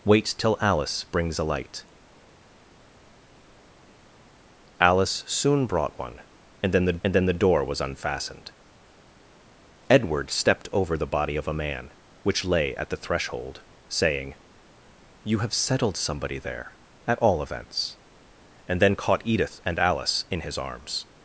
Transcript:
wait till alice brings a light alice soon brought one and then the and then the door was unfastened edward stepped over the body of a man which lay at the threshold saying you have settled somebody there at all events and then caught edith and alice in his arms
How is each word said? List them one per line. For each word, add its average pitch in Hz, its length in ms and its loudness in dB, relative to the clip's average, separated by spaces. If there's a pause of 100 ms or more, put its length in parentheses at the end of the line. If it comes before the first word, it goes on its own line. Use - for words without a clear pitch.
wait 107 360 6
till 110 200 2
alice 90 520 0
brings 85 260 0
a 85 60 0
light 73 420 -4 (3000)
alice 92 480 4
soon 143 400 0
brought 82 320 -2
one 60 220 -12 (420)
and 92 100 0
then 90 120 4
the 87 200 0
and 95 100 0
then 92 120 4
the 87 140 0
door 87 240 4
was 69 160 -4
unfastened 69 720 -6 (1400)
edward 85 440 4
stepped - 420 0
over 87 240 0
the 73 160 -4
body 73 240 -2
of 73 100 -4
a 80 60 -4
man 73 380 -6 (320)
which 95 220 0
lay 80 300 0
at - 140 -6
the - 80 -4
threshold 67 640 -6 (260)
saying 69 460 -2 (920)
you 107 160 0
have 107 140 -4
settled 127 440 -2
somebody 69 420 -6
there 62 320 -10 (360)
at 120 120 0
all 90 240 4
events - 540 -8 (720)
and 90 140 0
then 98 140 6
caught - 280 2
edith 110 400 0
and 87 140 -2
alice 87 540 0
in 87 100 -2
his 76 160 -8
arms 65 480 -8 (200)